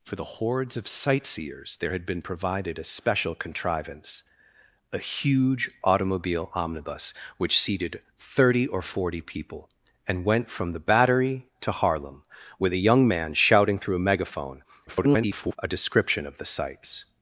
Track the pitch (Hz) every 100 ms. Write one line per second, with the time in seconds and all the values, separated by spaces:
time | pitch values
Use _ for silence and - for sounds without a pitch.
0 | - 92 82 - 113 127 131 120 107 -
1 | 143 135 - - 76 65 - - 80 92
2 | 87 87 - 85 92 95 90 80 78 -
3 | - 104 - 82 - - 90 80 76 71
4 | - - - _ _ _ _ _ _ 135
5 | - - 143 135 131 127 - - - 95
6 | 95 95 90 85 85 90 82 80 73 73
7 | - - - - 87 - - 98 85 -
8 | _ _ - - 127 123 127 95 - 101
9 | 90 82 - - - - - _ _ _
10 | - 92 90 110 123 - 90 82 - 110
11 | 127 127 131 131 - _ - - 92 80
12 | 69 69 _ - - - 92 92 101 127
13 | 127 87 80 76 - 107 101 98 - 90
14 | 92 95 87 - 69 67 _ - - -
15 | 113 139 110 - - - 80 90 - 117
16 | - - 71 - - - 71 67 - -
17 | - _